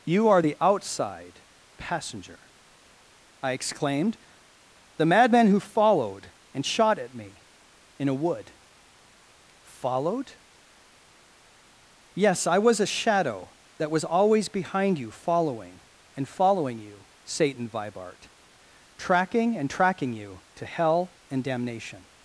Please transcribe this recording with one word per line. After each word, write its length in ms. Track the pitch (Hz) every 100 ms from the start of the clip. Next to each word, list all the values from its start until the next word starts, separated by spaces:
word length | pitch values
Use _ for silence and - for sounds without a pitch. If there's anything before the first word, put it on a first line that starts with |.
"You 240 | - 185 220
are 140 | 190
the 180 | 156 143
Outside 800 | 170 202 - - 110 87 87 87 _ _ _ -
Passenger!" 720 | - 170 - 107 90 - - _ _ _ _ _ _ _ _ _
I 80 | 135
exclaimed, 680 | 131 - - 147 139 202 - - - _ _ _ _ _ -
"the 80 | 160
madman 400 | 190 247 240 220
who 140 | 196
followed 720 | - - 214 185 107 98 - - _
and 140 | - -
shot 320 | - 220 190
at 160 | 120
me 320 | 123 101 98 _ _ _ _ _ -
in 80 | 139
a 80 |
wood" 380 | 135 170 117 101 - - _ _ _ _ _ _ _ _ _
"Followed? 720 | - - 131 127 156 240 269 - _ _ _ _ _ _ _ _ _ _ _ _ _ _ _ _ _
Yes, 340 | - 202 175 175
I 120 | 180
was 220 | 233 220
a 60 | 196
shadow 680 | - 233 202 147 98 87 - _ -
that 120 | 156
was 140 | 156
always 460 | 160 170 208 220 202
behind 480 | 202 165 190 196 165
you 120 | 113
following 760 | - - 170 160 117 90 92 _ _ _
and 140 | - 139
following 500 | - 190 196 139 113
you, 280 | 104 101 - _
Satan 420 | - - 147 120 113
Vibart, 640 | 110 104 98 90 - - _ _ _ _ - _ -
tracking 580 | - 180 185 233 233 220
and 140 | 139
tracking 420 | - 185 185 131
you 300 | 110 101 92 _ -
to 100 | 110
hell 480 | - 160 170 180 _ _
and 120 | 135
damnation. 640 | 127 123 123 117 - 98 - _